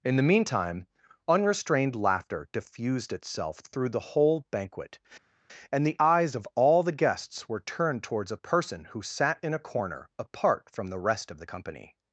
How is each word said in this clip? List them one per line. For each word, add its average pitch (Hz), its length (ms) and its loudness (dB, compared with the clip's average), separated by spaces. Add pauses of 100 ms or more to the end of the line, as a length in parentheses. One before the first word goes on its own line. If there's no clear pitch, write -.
In 127 120 2
the 131 80 4
meantime 101 640 2 (400)
unrestrained 165 680 2
laughter 95 560 -2
diffused 117 640 -4
itself 80 460 -8
through 127 300 -6
the 113 100 -2
whole 151 500 2
banquet; 98 480 -8 (720)
and 143 140 2
the 156 140 0
eyes 160 360 4
of 104 200 -6
all 156 280 6
the 170 120 0
guests - 540 -2
were 107 100 -4
turned 151 420 -2
towards 104 300 -4
a 104 60 -6
person 98 480 -2
who 107 160 -10
sat - 420 -2
in 156 100 -2
a 151 60 -4
corner 92 480 -6 (100)
apart - 540 0
from 98 160 -6
the 92 120 -6
rest 107 320 -2
of 78 80 -14
the 85 80 -14
company. 80 520 -14 (160)